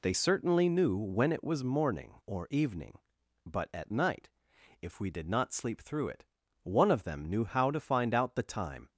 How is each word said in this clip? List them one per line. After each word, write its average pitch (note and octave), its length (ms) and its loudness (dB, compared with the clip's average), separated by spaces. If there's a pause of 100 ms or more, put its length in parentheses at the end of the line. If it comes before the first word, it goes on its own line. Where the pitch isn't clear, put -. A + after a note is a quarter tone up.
They F#2 120 0
certainly F3 580 2
knew E3+ 280 4
when G#2+ 360 2
it - 100 -4
was D3 200 -2
morning B2+ 600 -2
or F2+ 260 -6
evening, A#2 480 -2 (460)
but E2 280 -4
at E2+ 180 -8
night, C#3 380 0 (520)
if - 200 -10
we G2 100 -2
did D#2+ 160 -6
not A#2 260 -2
sleep - 280 -6
through D3 280 -4
it, - 160 -12 (380)
one C3+ 280 4
of A#2 120 2
them D2 220 -6
knew G#2 200 0
how C3 260 2
to D3+ 100 -4
find A#2+ 340 0
out B2 200 0
the B2 80 0
time. A#2 440 -6 (100)